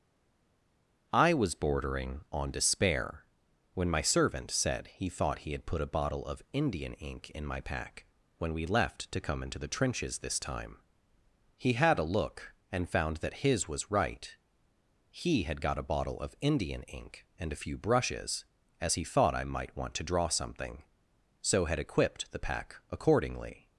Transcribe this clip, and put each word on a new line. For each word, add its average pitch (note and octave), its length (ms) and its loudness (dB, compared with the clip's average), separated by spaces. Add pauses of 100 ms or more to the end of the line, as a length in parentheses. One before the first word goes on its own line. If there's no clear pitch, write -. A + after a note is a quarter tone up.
(1120)
I D#3 200 8
was G#2 220 4
bordering C2+ 760 0
on C#2 180 -2
despair, - 760 2 (460)
when F2+ 160 2
my D#2 120 2
servant D2+ 500 2
said - 360 0
he - 200 -4
thought - 320 0
he D2 140 -6
had C#2 120 -6
put E2 140 -2
a C#2+ 140 -2
bottle C#2+ 320 -2
of C#2 260 -8
Indian F#2 420 -2
ink C2+ 360 -12
in D2+ 160 -6
my C2+ 160 -4
pack - 440 -8 (340)
when E2 140 -2
we D#2+ 120 -2
left F#2 480 0
to F#2 80 -2
come C2+ 200 -2
into C2+ 160 -6
the C#2+ 120 -6
trenches A#2 480 -2
this - 200 -6
time. A1+ 420 -6 (760)
He B2 180 2
had D3+ 240 4
a E2+ 60 2
look, E2 500 0 (160)
and F2+ 200 -2
found D#2+ 280 2
that - 280 -6
his A#2+ 240 2
was C#2+ 200 -6
right; F2 460 0 (760)
he D3+ 320 2
had D2 180 -2
got C#2+ 160 0
a C2+ 120 -6
bottle C2+ 320 0
of C#2+ 200 -6
Indian G2 440 0
ink - 420 -14 (100)
and D#2+ 160 -4
a - 100 -8
few C#2 140 -4
brushes, F#2 680 -2 (340)
as E2 140 0
he E2 100 -2
thought G2+ 300 4
I B1+ 100 -2
might C2 320 -6
want C2 200 -6
to D#2 120 -4
draw F2 200 2
something, B1 560 -4 (580)
so F2+ 240 4
had D#2 120 0
equipped - 520 0
the - 80 -6
pack - 380 -4 (120)
accordingly. A#2 880 0